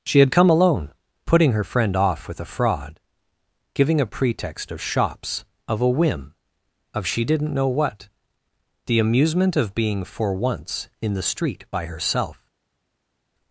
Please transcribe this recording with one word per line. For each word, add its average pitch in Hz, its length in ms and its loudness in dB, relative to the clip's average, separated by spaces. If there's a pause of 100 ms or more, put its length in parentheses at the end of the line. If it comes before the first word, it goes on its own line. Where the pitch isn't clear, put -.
She - 160 4
had 139 120 6
come 180 180 6
alone, 160 420 4 (340)
putting 165 260 4
her 107 120 0
friend 107 320 0
off 95 320 0
with 87 120 -8
a 85 60 -8
fraud: 78 540 -4 (720)
giving 147 280 2
a 123 40 2
pretext - 680 -4
of 82 100 -8
shops, - 640 -4 (220)
of 113 140 -2
a 123 80 2
whim, 120 440 -2 (600)
of 101 140 -4
she - 160 -2
didn't 151 300 -2
know 135 140 0
what 135 420 -4 (760)
the 117 120 2
amusement 151 560 2
of 113 200 0
being 107 280 -2
for 101 300 -4
once 95 560 -6 (120)
in 107 120 -2
the 95 80 -2
street - 480 -4
by 87 160 -4
herself. 82 560 -4 (1080)